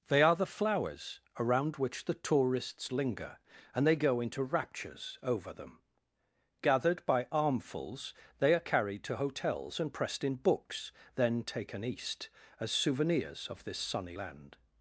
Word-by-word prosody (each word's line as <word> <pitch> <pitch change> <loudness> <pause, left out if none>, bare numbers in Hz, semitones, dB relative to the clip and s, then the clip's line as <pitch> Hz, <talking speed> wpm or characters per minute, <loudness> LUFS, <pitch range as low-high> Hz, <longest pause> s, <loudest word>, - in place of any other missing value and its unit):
They 140 0 +7
are 165 +2 +9
the 190 +2 +1
flowers, 205 - -2 0.2
around 130 +6 +2
which 130 -2 -2
the 170 - 0
tourists 130 -9 +1
linger, 125 -5 -3 0.3
and 135 +4 +3
they 160 - +8
go 145 -5 +3
into 120 +3 -2
raptures 130 - -4
over - - -2
them. - - -15 0.8
Gathered 170 +7 +4
by 125 0 +3
armfuls, 150 -6 -1 0.2
they 140 - +6
are 170 - +5
carried 100 -9 0
to - - -3
hotels 140 +4 -2
and 160 -4 -1
pressed - - -3
in 135 -1 +1
books, 130 - 0 0.2
then 120 -2 +2
taken 105 -3 -6
East, 125 0 -5 0.3
as - - -3
souvenirs 155 +4 +1
of - - -11
this - - -6
sunny 90 0 -3
land. 75 -7 -11
135 Hz, 150 wpm, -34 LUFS, 120-155 Hz, 0.8 s, are